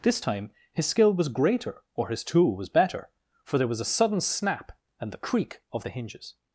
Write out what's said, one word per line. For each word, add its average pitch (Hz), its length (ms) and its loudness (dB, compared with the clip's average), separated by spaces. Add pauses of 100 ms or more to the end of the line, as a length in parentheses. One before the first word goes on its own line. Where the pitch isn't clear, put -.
This 240 180 2
time 104 320 -4 (220)
his 156 140 -2
skill 214 260 4
was 175 160 0
greater 147 520 0 (140)
or 113 140 -2
his 113 140 -4
tool 165 320 4
was 95 140 -8
better, - 400 0 (360)
for - 120 -2
there 127 100 2
was 113 140 -4
a 113 40 -4
sudden 208 360 0
snap - 500 -6 (280)
and 107 120 -6
the - 60 -10
creak - 440 -4 (100)
of 117 120 -6
the 113 80 -8
hinges. - 460 -12 (180)